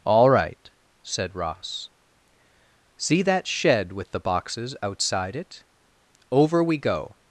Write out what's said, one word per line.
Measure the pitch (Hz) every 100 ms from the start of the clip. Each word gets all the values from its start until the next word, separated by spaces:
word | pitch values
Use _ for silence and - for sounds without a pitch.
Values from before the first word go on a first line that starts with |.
"All | - 110 127
right," | 120 82 - - _ _ _
said | - - 92
Ross. | 98 82 80 - - - _ _ _ _ _ _ _ _ _ _ _
"See | - 160
that | 190 185
shed | - - 170 117 90
with | 98 90
the | 92
boxes | 95 90 - - 120 139
outside | 101 98 - 98 92
it? | 127 190 - _ _ _ _ _ _ _
Over | 131 156 170
we | 165 156
go." | 120 85 - - _